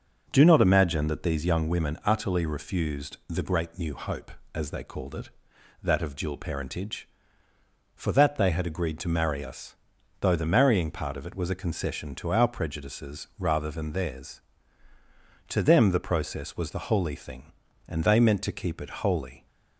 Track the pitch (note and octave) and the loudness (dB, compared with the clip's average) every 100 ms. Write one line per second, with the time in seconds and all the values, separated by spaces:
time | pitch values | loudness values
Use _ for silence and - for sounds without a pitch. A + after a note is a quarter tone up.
0 | _ _ _ C3 E3 D3 F#2+ G2 F2+ E2 | _ _ _ 6 8 8 8 8 6 2
1 | D2+ D#2 E2+ D#2+ E2 E2 D#2+ F2 D#2 D#2 | 0 0 0 0 2 0 2 0 0 -2
2 | - A2 G#2+ F2+ D#2+ D2+ - F#2 D#2+ C#2+ | 0 0 0 0 -2 -4 -4 -2 -2 -4
3 | C#2+ - - E2 E2+ F2 E2 - D#2+ C#2 | -8 -14 -6 -4 0 0 -2 -6 -6 -6
4 | - D2 - - - E2 D2+ C2+ B1+ - | -6 -8 -8 -18 -10 -8 -6 -8 -8 -10
5 | C2+ D#2 - - _ _ - _ F#2 D#2 | -8 -8 -10 -18 _ _ -20 _ 0 0
6 | D#2+ C#2+ D#2+ D2 - C#2 C2 F2 G2+ - | 0 -4 -6 -6 -6 -6 -6 -8 -8 -10
7 | - _ _ _ _ _ _ _ _ _ | -16 _ _ _ _ _ _ _ _ _
8 | G#2 F#2+ C#3+ - F#2+ E2 F2 D#2+ E2 D#2 | 0 4 2 4 2 2 -2 -2 -4 -2
9 | F2 E2 E2 C#2+ C2+ - - _ _ _ | -2 0 0 -2 -8 -12 -18 _ _ _
10 | _ _ G2 E2+ D#2+ G2+ C3+ G2+ D#2+ - | _ _ 0 2 2 4 4 2 0 -4
11 | C#2+ C#2 D#2 F2 F2 F#2+ F2 D#2+ E2 - | -6 -6 -8 -6 -4 -2 -4 -4 -4 -4
12 | D2+ C2+ F2 G2 A#2+ - E2 D2+ C#2+ - | -10 -8 -2 2 2 0 -6 -6 -12 -12
13 | C#2+ D2 - - F2+ D#2 D2+ D2+ D#2 E2+ | -12 -12 -14 -4 0 0 -2 -6 -4 -4
14 | E2+ C2 C2 - _ _ _ _ - - | -4 -6 -16 -20 _ _ _ _ -20 -20
15 | _ _ _ _ _ G#2+ G2 E3 G#2 F2 | _ _ _ _ _ 0 6 6 6 4
16 | - E2 D2+ D2 D2 - D#2+ - - G#2+ | 0 -2 -2 -8 -8 -6 -6 -6 -2 0
17 | E2+ C#2 - B1+ - _ _ _ - E2 | 0 -6 -10 -14 -16 _ _ _ -6 0
18 | F2+ A2 A#2 G#2 - - F2+ E2 D2 - | 4 6 6 4 -2 -4 -6 -6 -10 -2
19 | G#2 F2 C2 C2 _ _ _ | 0 0 -4 -14 _ _ _